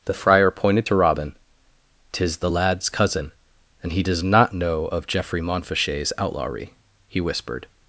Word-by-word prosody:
The -, -, -2 dB
friar 95 Hz, 0 st, +6 dB
pointed 100 Hz, +4 st, +1 dB
to 100 Hz, -, +1 dB
Robin. 75 Hz, -5 st, +2 dB, 0.8 s
"'Tis 85 Hz, -3 st, -2 dB
the 90 Hz, +1 st, -2 dB
lad's 90 Hz, +1 st, 0 dB
cousin, -, -, -1 dB, 0.5 s
and 85 Hz, -1 st, -7 dB
he 95 Hz, -, 0 dB
does 90 Hz, -2 st, -1 dB
not 105 Hz, +2 st, +5 dB
know 85 Hz, -3 st, -2 dB
of -, -, -5 dB
Geoffrey 85 Hz, -, -3 dB
Montfichet's 85 Hz, -4 st, -2 dB
outlawry," -, -, -6 dB, 0.3 s
he 95 Hz, -2 st, -4 dB
whispered. 85 Hz, -1 st, -5 dB
90 Hz, 150 wpm, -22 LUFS, 85-95 Hz, 0.8 s, friar